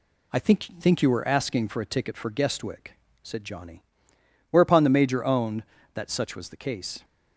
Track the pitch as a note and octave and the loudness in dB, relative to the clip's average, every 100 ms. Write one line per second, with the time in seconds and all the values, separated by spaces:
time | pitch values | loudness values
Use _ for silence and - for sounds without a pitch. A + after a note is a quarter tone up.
0 | _ _ _ C3 - G#3 - E3+ F3 F3+ | _ _ _ -2 2 2 2 0 2 4
1 | C#3 A#2+ - C#3 - B2+ G#2+ B2 G#2 C3+ | 2 2 0 -2 0 -2 -2 -6 -4 -6
2 | - - A#2 G#2+ C#3+ - G#2 E2 - _ | -6 -8 -6 -2 -2 -2 -10 -12 -20 _
3 | _ _ - A2+ G2+ F#2+ F2 E2+ _ _ | _ _ -12 -12 -10 -14 -14 -18 _ _
4 | _ _ _ _ _ E3+ F3 E3+ D3 C#3 | _ _ _ _ _ 4 6 6 6 4
5 | C3+ B2+ C3 C3 A2+ A2 - _ _ - | 4 0 0 0 -2 -6 -10 _ _ -12
6 | - - A2+ - F2 - C#3+ G#2+ - - | -8 -6 -6 -8 -16 -10 -10 -8 -10 -14
7 | _ _ _ | _ _ _